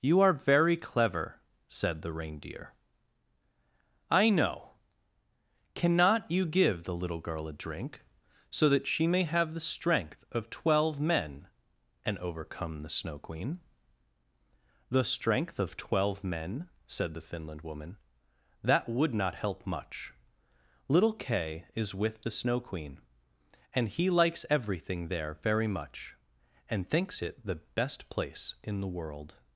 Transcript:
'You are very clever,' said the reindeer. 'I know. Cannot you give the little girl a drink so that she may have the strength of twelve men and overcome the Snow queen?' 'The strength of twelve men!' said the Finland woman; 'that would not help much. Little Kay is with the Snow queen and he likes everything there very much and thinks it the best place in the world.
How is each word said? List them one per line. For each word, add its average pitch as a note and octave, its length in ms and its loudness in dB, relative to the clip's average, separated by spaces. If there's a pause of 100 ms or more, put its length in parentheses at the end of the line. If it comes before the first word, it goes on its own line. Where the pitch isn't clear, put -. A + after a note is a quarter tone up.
'You D#3 160 6
are F#3+ 140 6
very D#3 440 4
clever,' F2 600 0 (280)
said E2 340 -2
the E2+ 100 -4
reindeer. D#2 640 -8 (1400)
'I G#3 200 6
know. B2+ 400 2 (1040)
Cannot F3 560 4
you F3+ 160 2
give D3+ 380 2
the F2+ 100 -2
little E2+ 240 -2
girl D#2+ 280 -4
a D#2 60 -6
drink E2 480 -8 (480)
so - 180 4
that C#3 200 4
she - 180 0
may F3+ 200 2
have D#3+ 280 0
the E3 60 -6
strength - 720 -2
of A2+ 180 -2
twelve D3+ 500 2
men F2 500 -2 (540)
and G2+ 140 -2
overcome D#2+ 640 -6
the D#2 80 -10
Snow D2 300 -6
queen?' F#2+ 400 -8 (1300)
'The B2+ 140 4
strength - 560 0
of F#2 180 -2
twelve G2 460 0
men!' F2+ 440 -4 (200)
said E2+ 260 -4
the D#2+ 140 -10
Finland D#2 340 -8
woman; D#2 380 -10 (640)
'that C3+ 260 2
would B2+ 240 0
not G2 220 0
help - 320 -4
much. - 460 -8 (760)
Little G3+ 260 4
Kay E2 640 -4
is A2 180 -2
with G#2 300 -2
the A2+ 80 -2
Snow B2 280 0
queen D#2 440 -8 (680)
and A#2+ 160 2
he F3 220 0
likes E3+ 400 4
everything F#2 600 0
there D#2 260 -2
very A2 320 2
much - 480 -6 (560)
and G2 180 -2
thinks F3+ 320 -2
it - 240 -6
the F2 160 -4
best - 480 -4
place - 540 -4
in G2+ 180 -2
the F#2+ 120 -4
world. D#2 420 -8 (200)